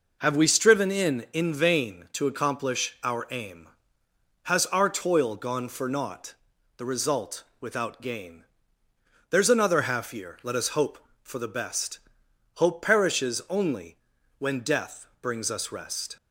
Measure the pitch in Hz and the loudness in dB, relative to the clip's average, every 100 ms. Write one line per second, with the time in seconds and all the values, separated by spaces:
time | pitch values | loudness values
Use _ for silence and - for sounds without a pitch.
0 | _ _ 147 147 156 - 214 208 190 196 | _ _ 0 4 4 6 8 8 6 2
1 | 180 127 - 160 170 143 170 165 117 90 | 0 0 -4 -2 -2 2 2 2 0 -10
2 | 85 - 143 135 147 135 135 123 - - | -14 -4 -2 0 -2 0 -4 -2 -4 -4
3 | 127 120 - 127 104 85 82 _ _ _ | -4 -4 -6 -10 -10 -16 -20 _ _ _
4 | _ _ _ _ - 175 - 185 196 - | _ _ _ _ 0 0 2 2 2 0
5 | 180 170 123 104 123 127 123 - 127 139 | 2 2 2 -2 -4 -4 -6 -6 -4 -2
6 | 117 90 - - _ _ _ - 123 127 | -4 -8 -16 -20 _ _ _ -10 -6 -2
7 | 147 135 95 - - _ 120 123 113 - | 0 0 -2 -14 -16 _ -8 -4 -6 -6
8 | 123 113 90 82 _ _ _ _ _ _ | -8 -8 -12 -18 _ _ _ _ _ _
9 | _ _ _ 175 196 233 202 165 120 123 | _ _ _ 2 6 6 6 4 2 -2
10 | - 113 90 - 123 123 - 151 135 - | -4 -10 -12 -10 -4 -2 -2 0 0 -4
11 | _ _ - 127 117 123 104 - - - | _ _ -12 -8 -6 -6 -6 -6 -6 -12
12 | _ _ _ _ _ - 175 170 - 214 | _ _ _ _ _ 0 2 2 2 4
13 | 185 - 127 113 - 190 185 110 82 _ | 4 0 -2 -4 -4 -2 0 -2 -8 _
14 | _ _ _ _ 135 135 113 139 92 - | _ _ _ _ -4 -4 0 -2 -2 -14
15 | - _ 127 117 104 107 - 98 87 - | -20 _ -6 -4 -4 -4 -6 -10 -10 -10
16 | - - _ | -10 -14 _